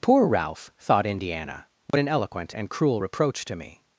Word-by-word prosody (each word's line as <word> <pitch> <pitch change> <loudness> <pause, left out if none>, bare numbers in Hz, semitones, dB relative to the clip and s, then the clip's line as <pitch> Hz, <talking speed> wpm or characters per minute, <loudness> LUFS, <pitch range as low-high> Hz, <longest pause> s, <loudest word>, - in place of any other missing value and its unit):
"Poor 255 0 +7
Ralph!" 190 - -1
thought 100 - +4
Indiana; 85 -8 -5 0.2
"what 145 - +2
an 145 0 +3
eloquent 105 - -2
and 105 -2 -7
cruel 135 -9 +1
reproach 95 -1 -1
to - - -7
me!" - - -14
105 Hz, 180 wpm, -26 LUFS, 90-145 Hz, 0.2 s, Poor